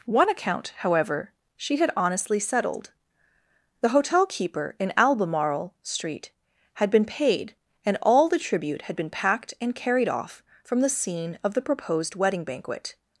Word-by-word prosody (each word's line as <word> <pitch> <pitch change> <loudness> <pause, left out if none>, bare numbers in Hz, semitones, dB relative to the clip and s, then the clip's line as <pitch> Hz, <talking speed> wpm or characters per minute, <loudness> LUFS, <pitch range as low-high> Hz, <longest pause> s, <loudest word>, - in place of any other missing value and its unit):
One 245 - +5
account, 415 - -3
however, 165 -1 0 0.2
she 290 - -2
had 325 0 +3
honestly 185 +4 +1
settled. 230 +4 -2 0.9
The 235 - +4
hotel 290 +8 +5
keeper 175 - -5
in 190 -1 -2
Albemarle 175 - +2
Street - - -6 0.4
had 210 -1 +1
been 215 +1 +5
paid, 295 +6 0 0.3
and 205 -1 +2
all 275 +9 +7
the 350 - +2
tribute 160 - -3
had - - -8
been 165 -3 -4
packed 195 +6 0
and 240 0 -3
carried 250 -1 +1
off - - -6 0.2
from 245 0 0
the 275 - +3
scene 170 - -2
of 205 -1 -1
the 255 - 0
proposed 175 - -2
wedding 190 -2 0
banquet. 130 -4 -8
205 Hz, 155 wpm, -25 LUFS, 170-260 Hz, 0.9 s, all